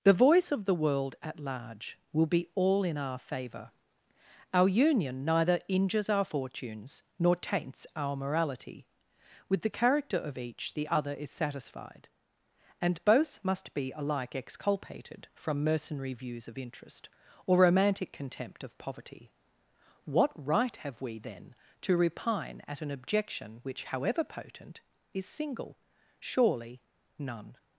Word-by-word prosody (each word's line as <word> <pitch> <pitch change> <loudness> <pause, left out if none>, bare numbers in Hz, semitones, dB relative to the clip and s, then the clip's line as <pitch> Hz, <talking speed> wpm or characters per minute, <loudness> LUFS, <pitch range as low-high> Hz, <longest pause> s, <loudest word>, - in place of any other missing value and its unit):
The 195 - +10
voice 310 - +7
of 230 -9 0
the 195 - +4
world 140 -5 +1
at 155 -1 -8
large 125 -6 -7
will 160 +1 +4
be 170 +1 +1
all 190 +1 +4
in 170 -5 -1
our 130 -3 -4
favour. 130 -1 -7 0.8
Our 180 0 +7
union 195 - +3
neither 165 +3 +4
injures 195 +2 +2
our 200 -1 +4
fortunes, 130 - -5 0.2
nor 175 +1 +6
taints 175 -6 -4
our 140 -1 -1
morality; 140 0 -2 0.6
with 195 - +2
the 220 - +1
character 260 +1 +2
of 150 -6 -3
each 120 -2 -6
the 150 0 -3
other 145 -1 +1
is 145 0 -7
satisfied, 145 -5 -6 0.7
and 175 -1 0
both 265 +9 +5
must 190 -1 -2
be 130 -2 -2
alike 145 -4 -3
exculpated 200 +9 -4
from 150 -1 -2
mercenary 150 -4 -1
views 120 -2 -9
of 115 - -12
interest, 125 -2 -10 0.4
or 185 - +5
romantic 185 +1 +5
contempt 135 -3 -8
of - - -12
poverty; - - -11 0.7
what - - +4
right 210 - +1
have 140 -5 -9
we, 115 -4 -6
then, - - -13 0.3
to 180 - +3
repine 175 +4 0
at 145 +1 -7
an 150 - -4
objection 140 - -3
which, 135 0 -6
however 140 - 0
potent, - - -13 0.3
is 190 -1 -4
single? 295 0 -6 0.5
Surely 125 - +2 0.4
none. 120 -8 -8
155 Hz, 140 wpm, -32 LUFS, 135-195 Hz, 0.8 s, The